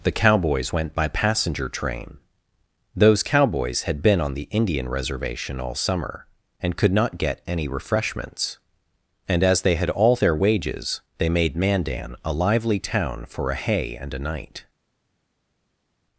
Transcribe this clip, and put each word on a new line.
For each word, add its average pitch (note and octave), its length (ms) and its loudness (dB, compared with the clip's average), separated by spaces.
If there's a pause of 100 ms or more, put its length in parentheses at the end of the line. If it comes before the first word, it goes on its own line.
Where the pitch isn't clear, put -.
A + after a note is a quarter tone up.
The F2+ 80 2
cowboys E2 600 2
went D#2+ 240 -2
by D#2 140 0
passenger F#2+ 580 -2
train. - 520 -8 (760)
Those G#2 280 6
cowboys D#2+ 600 2
had D2+ 200 -4
been G2 180 4
on C#2+ 120 -2
the C#2 180 -6
Indian F2+ 360 0
reservation C2 720 -4
all B1 160 -4
summer - 500 -4 (360)
and F2+ 160 -2
could F#2+ 160 4
not G#2+ 240 0
get D2 300 -2
any E2 200 -2
refreshments, - 920 -4 (680)
and F2 160 2
as F#2 200 4
they F2+ 120 4
had E2 140 0
all A2+ 260 4
their F2 200 4
wages F#2 680 0 (160)
they E2 120 0
made E2 280 2
Mandan D2+ 680 -2
a D#2+ 80 -4
lively G#2 480 0
town C2 480 -4
for C2+ 240 -4
a C2+ 40 -2
Hay C2+ 440 -2
and C#2 140 -8
a C2+ 60 -6
night. D2+ 460 -8 (1500)